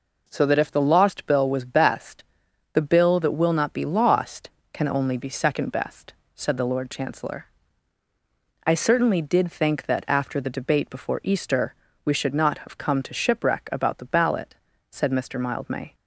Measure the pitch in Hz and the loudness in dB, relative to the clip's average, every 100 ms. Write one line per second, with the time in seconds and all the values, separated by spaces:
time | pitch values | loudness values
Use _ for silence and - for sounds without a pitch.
0 | _ _ _ - 143 143 151 147 143 170 | _ _ _ 0 2 2 2 0 4 4
1 | 202 - - 143 135 135 123 151 147 113 | 4 0 0 2 2 -2 0 4 4 2
2 | - - _ _ _ _ _ - 147 170 | -12 -20 _ _ _ _ _ -2 4 4
3 | 175 180 160 151 170 160 147 135 139 185 | 4 2 0 0 0 0 -2 -4 -4 0
4 | 233 117 113 - - _ _ - 147 139 | 4 2 0 -12 -20 _ _ -4 -2 0
5 | 131 127 135 - 151 - 127 - - - | -2 -2 -6 -2 -2 -2 -4 -4 -6 -12
6 | - _ _ - - 127 127 127 131 - | -20 _ _ -6 -4 -2 -2 -2 -6 -8
7 | 135 131 - 139 - _ _ _ _ _ | -8 -8 -10 -10 -14 _ _ _ _ _
8 | _ _ _ _ _ _ - 165 - 247 | _ _ _ _ _ _ -2 0 2 4
9 | 240 180 151 180 180 - 156 151 - 120 | 4 2 2 0 0 0 0 0 -2 -4
10 | - 143 139 143 131 135 127 147 - 143 | 0 -2 -2 -6 -4 -6 0 -2 -2 -8
11 | - 127 - 196 - 127 120 _ _ _ | -6 -4 -2 -4 0 -2 -2 _ _ _
12 | - 143 135 147 156 143 - - - 139 | -4 -2 -2 2 0 0 -12 -8 -2 -2
13 | - - - 233 131 117 - - 123 - | -2 -4 -2 0 0 -2 -4 -2 -2 -4
14 | 127 170 160 156 - _ _ _ _ - | -2 0 0 -2 -8 _ _ _ _ -4
15 | 139 131 - 123 123 120 - 131 151 _ | -2 -2 -4 -6 -4 -6 -6 -10 -10 _